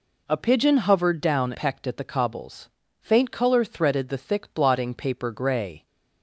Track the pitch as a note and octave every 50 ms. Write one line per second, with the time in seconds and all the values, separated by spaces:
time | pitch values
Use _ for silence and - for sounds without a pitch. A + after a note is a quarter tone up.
0 | _ _ _ _ _ - D3+ - - A3+ B3+ A#3+ C4 D4 D4 B3+ F3 G3 G3+ E3+
1 | F3 F3 E3+ D3+ - E3 D3 C3+ B2+ B2 B2 - - C#3+ - _ - C3 A#2+ -
2 | C3 - - C#3 B2 A#2 A2+ F#2 B1+ C2 - - - _ _ _ _ _ _ _
3 | _ - A3 A#3+ C4 A#3+ - - A#3+ B3 B3+ A#3+ A3+ - - - E3 C#3+ C#3 C#3
4 | C3 C3 C#3 C3 - - G3+ G#3 - - _ E3 D3 C3 B2+ B2+ B2 A#2+ A#2+ -
5 | - C#3 B2 _ - A#2+ A2 - B2+ C3+ C3 A#2+ G#2 F#2 D#2+ D#2 _ _ _ _
6 | _ _ _ _